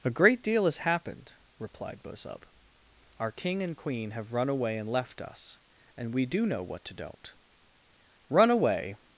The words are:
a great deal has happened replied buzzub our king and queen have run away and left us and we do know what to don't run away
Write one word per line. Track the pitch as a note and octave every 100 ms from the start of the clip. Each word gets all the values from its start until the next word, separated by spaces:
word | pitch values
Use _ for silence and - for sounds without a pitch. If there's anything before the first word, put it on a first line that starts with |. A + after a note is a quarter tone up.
a | C3+
great | A#2+ G3 B3+
deal | - A3
has | F#3 -
happened | E3+ F3 - - - - - -
replied | A2 - G2 -
buzzub | - F#2 - - - - - - - - - -
our | A2+
king | - F3+ F#3+
and | F#3
queen | D#3 D3+ A#2+ A2
have | A2+ A2
run | A#2+ C3+
away | C#3 A#2 A2
and | G#2+
left | B2+ B2 -
us | - - - - _ - - -
and | A#2
we | B2+
do | B2+ F3
know | A3+ A2
what | F#2 F2+
to | -
don't | F2 D#2+ - - - _ - - _ _ - - - _
run | D3+ A#3
away | A#3+ C3 F2+ F#2+ G#2+ -